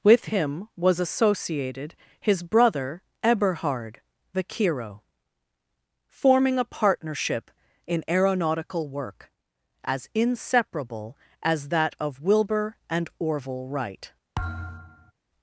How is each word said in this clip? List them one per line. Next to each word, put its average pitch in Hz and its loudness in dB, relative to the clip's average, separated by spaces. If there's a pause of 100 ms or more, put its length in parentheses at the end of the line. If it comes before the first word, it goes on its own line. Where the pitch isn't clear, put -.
With 220 8
him 170 -4
was 175 2
associated 156 -2 (240)
his 196 0
brother 175 2 (200)
Eberhard, 170 0 (320)
the 185 -2
kiro 123 -4 (1040)
forming 262 2
a 247 0
partnership 156 -2 (380)
in 170 -2
aeronautical 170 0
work 135 -10 (520)
as 135 -4
inseparable 170 -2 (240)
as 156 0
that 160 0
of 143 -6
Wilbur 214 0 (120)
and 165 -2 (100)
Orville 131 -4
Wright. 131 -6 (1300)